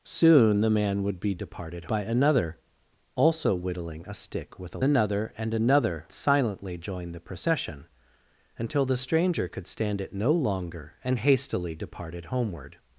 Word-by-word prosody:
Soon 120 -11 +6
the 110 - +3
man 105 -2 +1
would 100 -2 -3
be 100 +1 -1
departed 85 -1 -9
by 105 +1 -1
another, 115 - +2 0.6
also 160 -10 +3
whittling 90 -3 -6
a - - -8
stick - - -5
with 90 -1 -11
a 130 - -1
another 110 -6 +2
and 110 0 -3
another 110 - +2
silently 110 -10 +1
join 85 0 -7
the 85 - -10
procession, 85 - -3 0.7
until 135 +5 0
the 130 -1 0
stranger 160 - +1
could 90 0 -10
stand 105 -2 -1
it - - -9
no 105 +9 +1
longer 90 - -2
and 130 -2 -1
hastily 105 - +2
departed 85 +1 -9
homeward. 100 - -4
105 Hz, 150 wpm, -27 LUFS, 85-130 Hz, 0.7 s, Soon